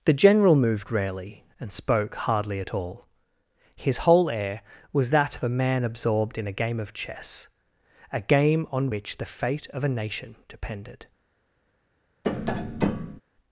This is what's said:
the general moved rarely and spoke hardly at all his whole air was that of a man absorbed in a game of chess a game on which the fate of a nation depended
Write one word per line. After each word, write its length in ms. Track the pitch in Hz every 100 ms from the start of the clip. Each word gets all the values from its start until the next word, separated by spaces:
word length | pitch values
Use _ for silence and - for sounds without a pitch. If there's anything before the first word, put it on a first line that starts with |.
the 80 | -
general 420 | 143 196 214 202
moved 360 | 147 117 107 -
rarely 520 | 113 98 95 95 - _ _
and 120 | 110
spoke 440 | - - 113 110
hardly 440 | - - 110 104 98
at 140 | 95
all 340 | 104 90 95 _ _ _ _ _ _ _
his 240 | - 139 123
whole 320 | - 175 170
air 320 | 113 98 104 - - _
was 200 | 147 123
that 260 | 151 143
of 80 | -
a 60 | 120
man 340 | 127 131 131
absorbed 540 | 120 113 117 107 110 117
in 100 | 104
a 60 |
game 260 | 98 117 117
of 140 | 104
chess 560 | - - - - - - _ _ _ _ _ -
a 80 | 127
game 440 | - 143 151 156 160
on 220 | 131 135
which 300 | 107 - -
the 80 | 120
fate 420 | - 123 147 -
of 160 | 139
a 40 | 139
nation 460 | 123 107 - 117 110 -
depended 580 | - - 104 104 - - _ _ _ _ _ _ _ _ _ _ _ - - - - - - - - - - _ _ _